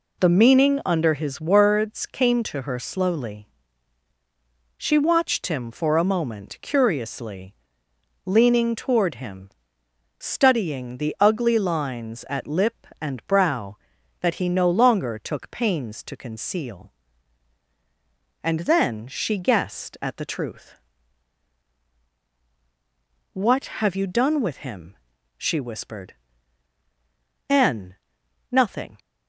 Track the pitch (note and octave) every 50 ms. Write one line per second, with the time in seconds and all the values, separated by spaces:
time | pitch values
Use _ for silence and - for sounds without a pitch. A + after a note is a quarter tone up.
0 | _ _ _ _ F#3 F3 F3 F#3 A3+ B3+ C4+ C4 C#4 C#4+ C#4 C#4 - - E3+ D#3+
1 | D#3+ D#3+ D3+ B2+ D#3 C#3+ C3+ - D#3 D#3+ G3 G#3 G3+ G#3 G#3 G#3 A3 G#3+ _ -
2 | - _ - - B3+ A#3+ A#3+ A#3+ A3 - - C#3 B2 D3 B2+ B2 - - - F#3
3 | F#3 F3+ F3 D3+ B2 A2 G#2 G#2+ G#2 _ _ _ _ _ _ _ _ _ _ _
4 | _ _ _ _ _ _ _ _ _ _ _ _ _ _ _ _ - - D4+ D4+
5 | C#4+ D#4+ E4+ E4 E4+ - - - - - E3 C3 A#2+ A#2 - - E3+ D3+ D3+ D#3+
6 | F3 F#3+ G3 F3+ D#3 B2 A2 G2+ G2 - - _ - - - C#4 C4 A3 E3 C3+
7 | A#2 - - - A#2 A2 G2 F#2+ F#2 F#2+ _ _ _ _ _ _ _ _ _ _
8 | _ _ _ _ _ F#3 F#3+ A3 A#3+ A#3+ A#3+ A#3+ A#3 A#3 A#3 - - - B3+ A3+
9 | G3+ F3 - A2 C3 G#2+ F#2+ F#2+ F#2+ G2 _ _ _ _ _ _ _ _ _ _
10 | _ _ _ _ - - - - C#4 C4 B3+ A#3+ G3 D#3+ C#3+ C3 B2+ A#2+ B2 B2
11 | D3 D3 - _ G3+ G#3+ A3 A3 A#3+ A#3 A#3 A3 G3+ F3+ E3+ D#3 D3 C3+ B2 A#2+
12 | A2+ A2 A2+ - - - C#3+ C3+ - - D3+ F3 G3 A3+ _ _ - - - _
13 | D#3+ D3 C3+ A#2+ _ - G3 G3 F#3+ D#3+ C3+ A#2 G#2 G2 F#2+ _ _ _ _ _
14 | _ _ _ _ - F3 E3 - F#3 F3 F3+ F#3 F3+ F3 F3 G3+ B3 B3+ A3+ G3
15 | C#3+ A#2+ A2 G#2+ _ - D#3+ C3 - _ - - B3 A3 F#3 D#3 B2+ A2 G#2+ -
16 | - - C3+ - - A#2+ A2 A2 - - - - C#3 B2 G2+ E2+ F#2+ - _ _
17 | _ _ _ _ _ _ _ _ _ _ _ _ _ _ _ _ _ _ _ _
18 | _ _ _ _ _ _ _ _ - E3 E3 D#3 F3 A#3 E4 F4 A3+ C3 A2+ G#2+
19 | A2 C3 - - - - G#3+ F#3+ F3+ - A#3+ F#3+ A2 G2 - - - - - -
20 | - C3+ - - D3+ - - - D#3+ A#2+ - - - - - _ _ _ _ _
21 | _ _ _ _ _ _ _ _ _ _ _ _ _ _ _ _ _ _ _ _
22 | _ _ _ _ _ _ _ _ _ _ _ _ _ _ _ _ _ _ _ _
23 | _ _ _ _ _ _ _ F#3+ G3 A3+ B3+ C4+ - - - - A3 G3+ E3+ F#3+
24 | G3 F#3 F3+ A#3 B3+ D4 D#4 D4+ B3 E3+ - - - C3 G#2+ F#2 F2 F#2 - _
25 | _ _ _ _ _ _ _ _ - - - D3+ B2+ A#2+ A2 - - - A2 G2+
26 | F#2 - - _ _ _ _ _ _ _ _ _ _ _ _ _ _ _ _ _
27 | _ _ _ _ _ _ _ _ _ - C#4 C#4+ B3+ E3+ A#2+ G#2+ F#2 F2+ F#2+ _
28 | _ _ _ _ _ _ _ _ _ _ A#3+ C4 B3 - - - - - A2 -
29 | _ _ _ _ _